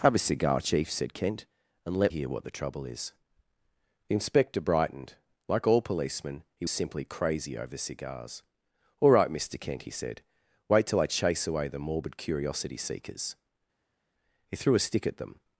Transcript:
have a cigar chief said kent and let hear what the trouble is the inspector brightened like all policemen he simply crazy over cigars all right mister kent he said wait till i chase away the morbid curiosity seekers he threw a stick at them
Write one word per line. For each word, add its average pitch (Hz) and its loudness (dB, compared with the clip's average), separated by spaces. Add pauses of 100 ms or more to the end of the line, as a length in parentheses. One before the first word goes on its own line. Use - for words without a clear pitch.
have 131 6
a 104 6
cigar 69 2
chief 78 0
said - -4
kent 104 -4 (400)
and 87 -4
let 98 2
hear 73 -4
what 65 -6
the - -12
trouble 69 -6
is 62 -10 (960)
the 104 2
inspector 117 2
brightened 80 0 (320)
like 110 0
all 117 6
policemen 73 -6 (100)
he - -8
simply 80 -4
crazy 80 -4
over 62 -10
cigars 65 -8 (560)
all 143 8
right 90 6
mister - -6
kent 65 -6
he - -12
said - -8 (440)
wait 107 4
till 101 2
i 78 4
chase - 0
away 76 -2
the 69 -8
morbid 78 -4
curiosity 71 -4
seekers - -8 (1120)
he - -8
threw 139 4
a 104 6
stick - 0
at - -4
them - -12 (200)